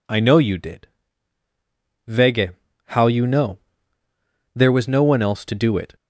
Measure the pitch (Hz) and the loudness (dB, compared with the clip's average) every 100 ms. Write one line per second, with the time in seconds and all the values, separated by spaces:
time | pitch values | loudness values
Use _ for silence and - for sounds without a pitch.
0 | - 107 113 160 120 90 82 - _ _ | -4 0 4 4 4 -4 -8 -16 _ _
1 | _ _ _ _ _ _ _ _ _ _ | _ _ _ _ _ _ _ _ _ _
2 | - 113 127 113 92 - _ _ _ 123 | -8 0 2 2 -6 -8 _ _ _ 0
3 | 117 120 120 139 123 98 _ _ _ _ | 2 2 0 -2 -2 -8 _ _ _ _
4 | _ _ _ _ _ 120 131 127 120 135 | _ _ _ _ _ 0 0 2 -2 0
5 | 147 131 104 104 - 104 113 98 - _ | 0 0 -2 -4 -8 -4 -2 -4 -8 _